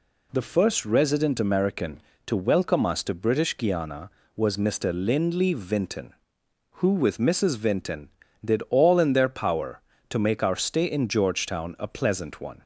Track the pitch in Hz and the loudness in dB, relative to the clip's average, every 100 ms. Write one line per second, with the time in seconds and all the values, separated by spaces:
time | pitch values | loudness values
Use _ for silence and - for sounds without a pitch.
0 | _ _ _ 131 - 165 214 - 107 120 | _ _ _ -4 0 2 2 0 2 2
1 | 147 147 151 123 101 98 101 - 85 71 | 4 2 0 0 2 2 0 -2 -8 -8
2 | _ _ - 104 95 160 180 165 98 80 | _ _ -4 -2 2 2 2 0 2 -2
3 | - 87 110 131 160 - 110 87 78 73 | -4 -2 0 0 -2 -2 -2 -2 -6 -10
4 | 87 _ _ - 107 98 104 - 98 87 | -14 _ _ -2 -2 0 -2 0 -2 0
5 | 98 143 170 175 185 143 90 104 95 - | 0 0 0 0 0 -2 -2 -2 -2 -8
6 | 60 _ _ _ _ _ _ - 185 196 | -12 _ _ _ _ _ _ -2 0 4
7 | 123 - 127 180 190 120 110 98 - 78 | 2 2 0 2 0 0 -2 -2 -4 -10
8 | 73 _ _ _ 110 107 - 131 165 180 | -10 _ _ _ -2 -2 2 4 6 6
9 | 156 131 131 - 98 82 67 - _ _ | 4 4 2 0 -2 -2 -4 -10 _ _
10 | _ 117 107 107 98 92 - 160 175 147 | _ 0 0 2 0 -2 -2 -2 -2 -2
11 | 113 110 95 87 - 87 82 - 104 - | 0 2 2 0 -4 -6 -6 -8 -10 -2
12 | 120 92 80 - 71 - | -2 -2 -6 -10 -12 -12